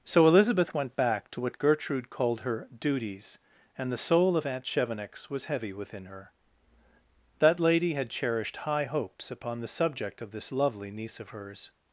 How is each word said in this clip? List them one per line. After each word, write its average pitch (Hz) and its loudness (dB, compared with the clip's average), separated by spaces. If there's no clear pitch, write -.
So 165 6
Elizabeth 180 6
went 139 -4
back 117 0
to 123 -8
what 123 -4
Gertrude 143 2
called 120 0
her" 113 -4
duties," 117 -4
and 127 -4
the 120 -2
soul 175 4
of 147 -2
aunt 127 -6
Chevenix 113 -4
was 139 -6
heavy 113 -4
within 98 -10
her. 95 -16
That 165 6
lady 165 2
had 131 -4
cherished 117 -2
high 147 -2
hopes 127 -4
upon 120 -8
the 117 -6
subject 127 -2
of 107 -10
this 107 -6
lovely 117 0
niece 110 -8
of 104 -12
hers. 101 -12